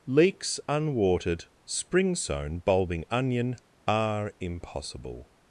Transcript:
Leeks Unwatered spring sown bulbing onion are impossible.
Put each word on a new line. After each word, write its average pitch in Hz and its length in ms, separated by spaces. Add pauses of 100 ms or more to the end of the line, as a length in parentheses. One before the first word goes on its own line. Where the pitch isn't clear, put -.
Leeks 160 600
Unwatered 104 760 (180)
spring 185 520
sown 73 440
bulbing 90 500
onion 123 460 (320)
are 107 520
impossible. 73 920 (200)